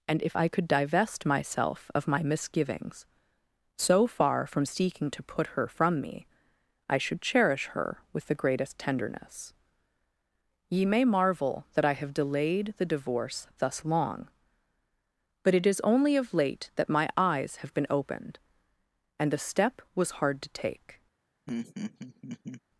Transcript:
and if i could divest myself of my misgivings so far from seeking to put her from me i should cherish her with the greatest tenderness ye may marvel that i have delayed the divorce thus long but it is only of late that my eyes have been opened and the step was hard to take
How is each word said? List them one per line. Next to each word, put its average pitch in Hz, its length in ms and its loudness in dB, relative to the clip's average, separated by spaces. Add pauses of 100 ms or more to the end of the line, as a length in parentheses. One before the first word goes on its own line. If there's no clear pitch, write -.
and 156 140 2
if - 160 -2
i 165 140 4
could 170 180 -2
divest 151 580 2
myself 139 680 0
of 143 120 0
my 151 160 2
misgivings - 840 -4 (720)
so 202 300 4
far 135 400 0
from 143 200 0
seeking 160 460 -2
to - 120 -12
put - 240 -4
her 120 200 -2
from 165 320 0
me - 280 -10 (640)
i 135 80 2
should - 240 -4
cherish 180 460 2
her - 340 -6 (120)
with 151 140 -6
the 147 80 0
greatest 135 420 -2
tenderness - 760 -6 (1160)
ye 185 160 2
may 214 180 4
marvel 185 680 2
that 151 120 4
i 143 80 4
have 143 200 -6
delayed 156 640 0
the 185 80 0
divorce 135 600 -2 (100)
thus - 260 -4
long 151 440 0 (1160)
but 185 120 4
it 180 100 2
is 196 160 4
only 277 340 4
of 254 180 0
late 143 420 0
that - 140 0
my 156 260 2
eyes 170 420 0
have - 160 -12
been 143 160 0
opened - 480 -4 (800)
and 151 140 2
the 147 60 0
step - 440 0 (140)
was - 260 -2
hard 139 220 0
to - 60 -16
take - 520 -8 (1800)